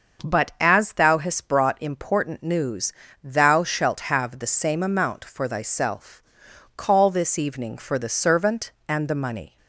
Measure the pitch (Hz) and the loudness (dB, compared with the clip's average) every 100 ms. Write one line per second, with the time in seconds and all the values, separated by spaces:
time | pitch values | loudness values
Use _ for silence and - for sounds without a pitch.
0 | _ _ 156 165 143 _ 165 190 214 - | _ _ 0 0 0 _ 4 4 4 4
1 | 160 160 165 - _ 139 131 - 151 135 | 4 4 0 -6 _ 2 2 0 -8 -8
2 | - 202 160 156 160 170 135 101 - _ | -2 -2 -2 -8 -4 -2 -2 -4 -8 _
3 | - _ 139 135 147 156 175 - 139 - | -20 _ -4 4 6 4 2 -2 -2 -2
4 | - 139 123 127 117 - 160 156 190 196 | -2 -2 -2 -8 -6 -4 -2 -2 -2 0
5 | 151 - - - 127 110 110 - 123 101 | -2 -4 -16 -6 -4 -4 -6 -4 -4 -4
6 | - - _ _ - - _ - - 196 | -14 -20 _ _ -20 -20 _ -10 2 4
7 | 196 180 170 - 147 131 117 120 - 135 | 4 2 -2 -2 -6 -6 -8 -10 -6 -4
8 | 113 - 170 165 208 226 - _ - 151 | -4 -2 2 2 2 -2 -10 _ -6 -4
9 | 147 143 131 110 82 _ | -2 -2 -4 -6 -10 _